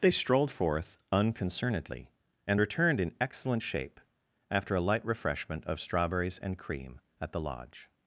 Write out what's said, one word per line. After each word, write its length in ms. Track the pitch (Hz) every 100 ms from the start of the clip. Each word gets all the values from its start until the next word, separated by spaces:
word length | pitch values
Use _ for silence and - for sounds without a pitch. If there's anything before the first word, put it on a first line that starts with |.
They 100 | 185
strolled 400 | - - 131 143
forth 460 | - 85 76 - - _
unconcernedly, 960 | 95 107 113 92 - 123 92 - 62 64 _ _ _ -
and 120 | 101
returned 440 | 104 - 170 127
in 140 | 90 -
excellent 440 | 131 - 135 117
shape 380 | - 73 65 - _ _ _ _ _
after 260 | 98 - 95
a 40 |
light 240 | 90 110
refreshment 640 | 110 113 80 73 - 80 -
of 140 | 82
strawberries 580 | - 90 87 90 90 -
and 180 | 98 92
cream 420 | - 71 65 65 _ _
at 120 | 80
the 80 | 87
Lodge. 500 | 76 62 62 - - _